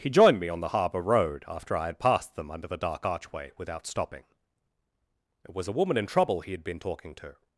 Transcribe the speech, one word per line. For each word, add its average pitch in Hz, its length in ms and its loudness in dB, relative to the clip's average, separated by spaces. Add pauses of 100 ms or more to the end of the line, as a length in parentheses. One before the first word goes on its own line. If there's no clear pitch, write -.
"He 143 80 -4
joined 156 300 8
me 87 100 -2
on 85 120 -4
the 82 80 -4
harbour 92 300 0
road 87 480 2
after 85 300 -6
I 80 80 -2
had 85 140 -6
passed - 360 2
them 76 160 -10
under 80 160 -10
the 85 120 -6
dark 82 280 -4
archway 80 520 -6
without 85 280 -10
stopping. 76 380 -6 (1200)
It - 100 -18
was 92 140 -6
a 101 60 -4
woman 160 240 0
in 104 100 0
trouble 143 320 2
he 95 140 -8
had 82 100 -8
been 85 160 -8
talking 82 360 -8
to. 71 200 -16 (220)